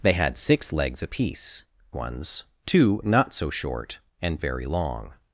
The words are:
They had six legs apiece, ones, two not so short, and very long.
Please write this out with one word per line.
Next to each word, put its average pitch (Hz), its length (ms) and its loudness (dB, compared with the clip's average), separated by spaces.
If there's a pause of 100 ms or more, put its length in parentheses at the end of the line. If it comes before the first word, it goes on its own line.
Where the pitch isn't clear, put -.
They 95 100 4
had 85 240 0
six - 360 2
legs 69 300 -2
apiece, - 600 -2 (320)
ones, 62 480 -4 (220)
two 113 360 4
not 110 300 2
so - 160 -2
short, 62 520 -6 (200)
and 82 200 -2
very 64 280 -4
long. 65 500 -4 (180)